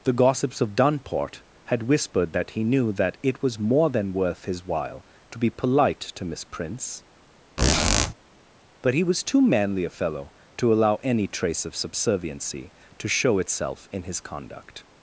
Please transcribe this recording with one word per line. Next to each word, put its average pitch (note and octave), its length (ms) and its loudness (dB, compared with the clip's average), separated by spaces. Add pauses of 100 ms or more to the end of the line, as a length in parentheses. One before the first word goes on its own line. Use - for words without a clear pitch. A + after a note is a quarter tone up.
The B2+ 100 2
gossips B2+ 480 2
of G#2+ 120 0
Dunport A#2+ 680 0 (220)
had A2 180 -2
whispered G#2 500 2
that F2 180 -2
he A2 120 -2
knew A#2 280 2
that G2 300 -2
it C3 220 -2
was A#2 160 -2
more C3+ 320 2
than G2+ 220 -2
worth F2+ 320 -2
his F2+ 200 -6
while C#2+ 400 -6 (240)
to - 80 -14
be A#2 140 2
polite B2+ 480 2 (160)
to - 100 -8
Miss D#2+ 180 -8
Prince; - 600 -10 (1800)
but B2+ 140 2
he F3+ 80 2
was F3 180 0
too - 180 2
manly G#2 440 4
a D#2 60 -2
fellow D2+ 420 -4 (260)
to A#2 160 4
allow G#2+ 300 4
any A#2 240 2
trace - 360 -2
of E2 120 -8
subserviency D#2+ 1000 -4 (240)
to A2 100 -8
show A2 300 2
itself C#2+ 540 -4
in G2 100 -6
his F2 180 -8
conduct. - 640 -14 (180)